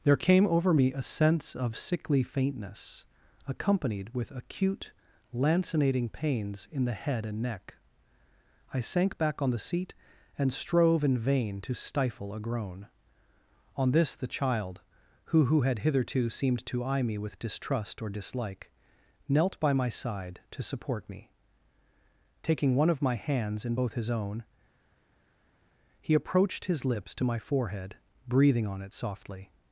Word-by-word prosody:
There 145 -1 +7
came 185 +2 +7
over 170 0 +4
me 130 -4 +5
a 135 -1 -4
sense 155 +3 +2
of 120 -3 -3
sickly 160 -6 +1
faintness, 130 -7 -4 0.4
accompanied 130 - -1
with 125 0 -4
acute, 190 +9 -3 0.4
lancinating 140 -2 +2
pains 105 -9 -3
in 135 -5 0
the 120 - -1
head 115 0 -3
and 110 0 -5
neck. 115 -5 -6 1.0
I 130 - 0
sank 180 - +1
back 155 -2 0
on 135 -2 +2
the 120 - -2
seat 175 +9 -3 0.4
and 135 -2 +2
strove 165 +2 +4
in 135 -3 +4
vain 115 -5 0
to 125 - -4
stifle 120 -7 -3
a 110 - -6
groan. 105 -4 -5 0.9
On 130 -2 +2
this 160 +2 +3
the 130 - -5
child, 110 -10 -2 0.4
who 160 -2 +5
who 150 +3 +4
had 125 -3 +1
hitherto 130 -4 +1
seemed 125 0 -1
to 125 -1 -3
eye 135 +1 0
me 110 -3 -1
with 105 0 -7
distrust 115 +1 -4
or 110 - -4
dislike, 100 - -6 0.6
knelt 160 +7 +3
by 150 -2 +3
my 130 -2 +2
side 100 -7 -5
to - - -6
support - - -4
me; - - -13 1.1
taking 150 -5 +2
one 150 +5 +5
of 155 -4 0
my 130 -2 +2
hands 110 -4 -2
in 120 -1 -1
both 125 -1 -1
his 120 -1 -2
own, 110 -1 -3 1.6
he 155 - +2
approached 185 +5 +2
his 170 -8 -1
lips 120 -7 -2
to - - -2
my 120 -2 +1
forehead, 105 -7 -3 0.3
breathing 125 -3 +5
on 95 -1 -5
it 100 +2 -10
softly. 95 -2 -7
125 Hz, 155 wpm, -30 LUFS, 110-145 Hz, 1.6 s, There